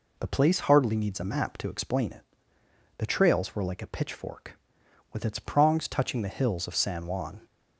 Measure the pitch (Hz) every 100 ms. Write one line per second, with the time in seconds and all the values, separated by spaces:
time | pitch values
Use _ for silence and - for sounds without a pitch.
0 | _ _ - - 147 185 - 147 123 110
1 | 107 95 95 143 117 - 98 92 - 135
2 | 107 - _ _ _ _ _ _ _ -
3 | 107 - 190 90 95 104 92 90 101 -
4 | - - 90 82 - - _ _ _ _
5 | _ - 113 - - 147 151 160 - -
6 | 131 123 104 - 127 87 - - - 87
7 | 85 95 90 101 - _ _